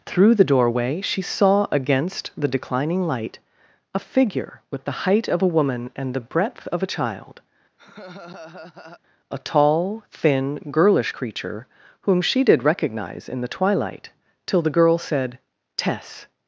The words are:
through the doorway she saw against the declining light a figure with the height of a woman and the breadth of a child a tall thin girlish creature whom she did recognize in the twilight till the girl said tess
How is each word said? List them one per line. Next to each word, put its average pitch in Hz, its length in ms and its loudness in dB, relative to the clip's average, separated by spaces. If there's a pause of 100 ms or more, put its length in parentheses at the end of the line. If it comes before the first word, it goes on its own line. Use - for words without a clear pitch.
through 214 300 6
the 202 80 4
doorway 123 580 2
she - 200 -4
saw 196 500 2
against 139 640 -2
the 147 120 -2
declining 139 580 -2
light 123 340 -6 (540)
a 196 60 -2
figure - 640 -2 (100)
with 135 140 -10
the - 200 -6
height 208 220 2
of 175 140 0
a 185 120 2
woman 131 420 0
and 131 180 -4
the 123 80 -2
breadth 175 460 -4
of 170 140 -4
a 190 60 -2
child - 540 -6 (1900)
a 135 80 -6
tall 165 720 2
thin 139 460 0 (140)
girlish 156 420 2
creature 104 560 -8 (360)
whom 180 180 2
she 254 240 0
did 165 180 6
recognize 110 680 -2
in 127 120 -6
the 120 80 -4
twilight 156 640 -2 (360)
till 180 160 2
the 151 80 0
girl 165 280 4
said 131 400 -4 (380)
tess - 500 -6 (220)